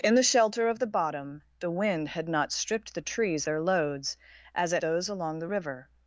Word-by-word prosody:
In 215 +3 +6
the 255 - +7
shelter 230 -3 +5
of 230 -1 0
the 255 - 0
bottom 150 -7 -3 0.2
the 175 - -3
wind 170 -4 0
had 160 +2 -5
not 150 -4 +1
stripped 220 0 -2
the 170 - -4
trees 175 -11 0
their 155 0 -1
loads 150 -6 0 0.4
as 175 0 0
it 175 - +2
those 165 +3 0
along 165 -6 -4
the 165 - -6
river. 150 -10 -5
170 Hz, 210 wpm, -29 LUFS, 155-210 Hz, 0.4 s, the